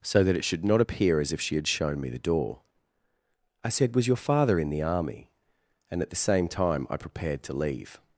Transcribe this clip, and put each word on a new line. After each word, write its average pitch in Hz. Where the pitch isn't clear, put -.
So -
that 92
it -
should 87
not 107
appear 92
as 73
if 78
she -
had 76
shown 73
me 65
the 64
door, 71
I -
said: 120
"Was 120
your 123
father 139
in 76
the 76
army?" 82
and 87
at 80
the -
same 92
time 82
I -
prepared -
to -
leave. 67